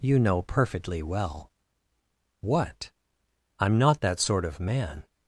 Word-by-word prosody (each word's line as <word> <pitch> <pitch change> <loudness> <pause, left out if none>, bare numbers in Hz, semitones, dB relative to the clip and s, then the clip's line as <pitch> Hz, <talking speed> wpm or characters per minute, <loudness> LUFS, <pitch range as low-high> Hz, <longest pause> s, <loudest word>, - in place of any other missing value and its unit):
You 135 +1 +4
know 95 -7 +3
perfectly 85 -2 -2
well.' 85 -2 -5 0.9
'What?' - - -2 0.7
'I'm 100 +2 +3
not 150 +4 +5
that 90 -5 0
sort 95 -4 +2
of 80 -1 -8
man.' 90 - -3
95 Hz, 125 wpm, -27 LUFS, 85-115 Hz, 0.9 s, not